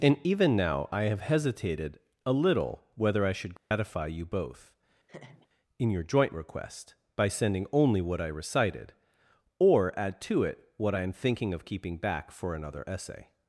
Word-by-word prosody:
And 140 0 +7
even 185 - +5
now 80 -8 +1
I 105 +2 0
have 105 -1 0
hesitated 100 - -1 0.3
a 130 - +3
little 170 +7 +2
whether 105 -2 +2
I 95 -1 +2
should 90 -2 -8
gratify 105 -4 -3
you 80 +2 -7
both, 85 - -7 1.0
in 115 -3 +1
your 90 -3 -1
joint 140 - +4
request, 80 -1 -11 0.2
by 105 - +4
sending 100 -2 0
only 140 -10 +5
what 90 0 -3
I 85 - -2
recited, 75 0 -1 0.7
or 180 - +6
add 95 -2 -3
to - - +1
it - - -4
what 105 -2 0
I 95 - 0
am 95 +1 -3
thinking 110 -1 -1
of 80 - -9
keeping 90 -4 -7
back - - -3
for 90 -3 -5
another 75 -2 -9
essay. - - -9
100 Hz, 170 wpm, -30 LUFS, 85-120 Hz, 1.0 s, And